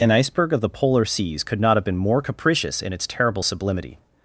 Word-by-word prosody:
An 115 - +5
iceberg 135 +9 +3
of 150 -6 +1
the 110 - 0
Polar 130 -4 +2
seas 85 -8 -2
could 115 - -5
not 110 0 +5
have 105 - +1
been 90 -2 -3
more 110 +9 +1
capricious 160 +3 0
in 95 - -7
its 90 - -5
terrible 115 -6 -1
sublimity! 95 0 -3
110 Hz, 225 wpm, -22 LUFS, 95-135 Hz, -, An